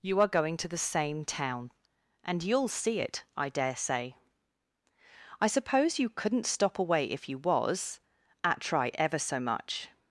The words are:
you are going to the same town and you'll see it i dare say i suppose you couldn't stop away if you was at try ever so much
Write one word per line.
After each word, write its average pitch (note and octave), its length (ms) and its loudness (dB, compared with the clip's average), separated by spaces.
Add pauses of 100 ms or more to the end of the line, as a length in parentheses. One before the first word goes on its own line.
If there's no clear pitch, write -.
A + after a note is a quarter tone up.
you F#3+ 180 2
are G#3 80 8
going E3 300 2
to F3 100 -4
the E3+ 100 -4
same D3+ 460 -2
town B2+ 480 -4 (520)
and F3 200 -2
you'll B3 240 2
see A3 320 -2
it - 240 -4 (140)
i C#3+ 120 -2
dare C3 260 -2
say B2+ 400 -4 (1200)
i - 60 4
suppose C#4 540 2
you B3 100 2
couldn't - 380 0
stop - 320 0
away E3 260 2
if - 240 -6
you C3+ 80 -6
was D3+ 640 0 (440)
at - 180 0
try C3 340 2
ever D#3 240 0
so C3+ 200 -2
much - 500 -4 (200)